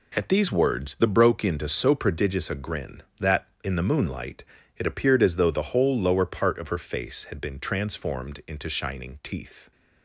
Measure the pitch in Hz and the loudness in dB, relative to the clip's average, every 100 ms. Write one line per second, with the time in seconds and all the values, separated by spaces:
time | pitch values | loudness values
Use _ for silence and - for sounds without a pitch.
0 | _ - - 202 202 92 76 62 71 - | _ -6 0 2 2 2 2 2 -6 0
1 | 107 104 117 117 101 76 76 - 131 143 | 2 6 6 4 -2 -2 0 4 4 4
2 | 113 82 101 92 - 71 69 78 50 - | 0 2 0 0 -4 -6 -6 -6 -8 -16
3 | - _ 95 95 _ _ 98 87 92 151 | -20 _ 0 0 _ _ -2 0 0 0
4 | 85 64 62 - - - _ _ 87 - | 0 -4 -10 -12 -20 -20 _ _ -6 0
5 | 135 131 101 87 85 76 - 123 135 127 | 4 6 4 4 2 2 -2 2 2 2
6 | 90 92 90 - 95 - 82 82 - 64 | 2 2 0 0 -2 -2 -6 -6 -4 -6
7 | 60 - - 71 71 67 - 98 107 - | -4 -8 -8 -8 -8 -8 -4 -2 -4 -4
8 | 85 65 65 73 - 76 78 - 69 67 | -4 -4 -8 -12 -12 -10 -6 -4 -4 -8
9 | 62 65 - 90 - - - _ _ _ | -12 -12 -10 -10 -10 -20 -20 _ _ _